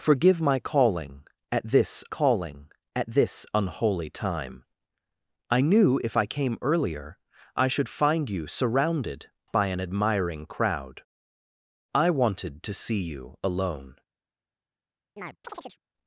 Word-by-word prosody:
"Forgive 165 +4 +5
my 140 -4 +3
calling 85 - 0 0.3
at - - 0
this - - +2
calling 70 0 -1 0.3
at - - -1
this - - +1
unholy 95 -4 0
time. - - -5 0.9
I 120 +1 +4
knew 170 - +5
if 115 - -4
I 110 +4 +1
came 130 -5 -1
earlier 90 - -1 0.4
I 130 - +4
should 135 +2 0
find 150 -4 +1
you 85 -6 -4
surrounded 130 - -1 0.2
by 100 - +2
an 95 -1 -3
admiring 95 -5 -1
crowd. 80 - -3 0.9
I 170 +3 +4
wanted 100 - -1
to 105 - -4
see 105 -1 0
you 70 -6 -10
alone." 90 -8 -3
105 Hz, 115 wpm, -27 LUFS, 80-135 Hz, 0.9 s, Forgive